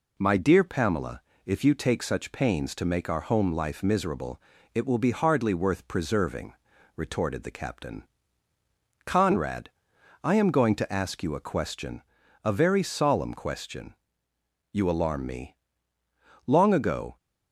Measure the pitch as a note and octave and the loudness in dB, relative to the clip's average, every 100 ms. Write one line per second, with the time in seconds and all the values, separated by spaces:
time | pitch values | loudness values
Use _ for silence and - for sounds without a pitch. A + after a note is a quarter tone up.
0 | _ _ G2 G2+ A2 F3+ F#3 - A2 D#2 | _ _ 2 2 6 6 4 0 0 0
1 | B1+ B1+ _ _ - F#2+ C#3 C#3+ C3 A#2 | -4 -10 _ _ -4 2 2 2 0 0
2 | - F#2+ - - C3 E2 C2+ - F2 F2 | 0 -4 -4 -2 0 0 -2 -2 -2 -2
3 | - D#2+ - A2+ F#2+ D#2+ D#2 D2 F#2+ G#2+ | -2 -6 0 2 2 0 -4 -2 0 0
4 | F2 C2+ B1 - _ _ _ A2+ C3+ A#2+ | -2 -6 -8 -12 _ _ _ -4 0 2
5 | B2 A2 D#3+ D3+ A2+ F2 F#2+ F2 _ F#2+ | 0 2 2 2 2 0 0 -2 _ -4
6 | E2 A2 E2+ B1 G#1+ _ _ _ _ - | 0 0 0 -4 -12 _ _ _ _ -10
7 | D#2 - D#2+ B1+ - - B1+ - B1 G#1+ | -6 -2 -4 -4 -10 -10 -10 -10 -12 -14
8 | - _ _ _ _ _ _ _ _ _ | -16 _ _ _ _ _ _ _ _ _
9 | - F3+ F#3+ G2+ C#2 B1 - _ _ _ | -2 2 4 2 0 -6 -12 _ _ _
10 | _ _ C#3+ G#3+ G3+ C#3+ A2+ G#2 - G2 | _ _ 0 4 4 4 4 2 0 -2
11 | F#2+ - E2+ C#2 - F2 D2+ - C2 A#1+ | -4 -4 -4 -4 -4 -4 -4 -8 -10 -12
12 | _ _ _ _ A2 G2+ E3+ G3 - - | _ _ _ _ -4 2 2 2 -2 0
13 | D3 A2+ B1 - D2+ C2+ - B1+ A1 - | 2 2 0 -6 -8 -8 -10 -12 -14 -20
14 | _ _ _ _ _ _ _ G2+ F2+ E2 | _ _ _ _ _ _ _ -2 0 0
15 | E2 C#2+ B1+ B1+ C2 _ _ _ _ _ | -2 -2 -6 -8 -12 _ _ _ _ _
16 | _ _ _ - - D3+ G3+ F3+ G2+ B1+ | _ _ _ -14 2 4 6 4 0 -4
17 | A1+ - _ _ _ | -6 -14 _ _ _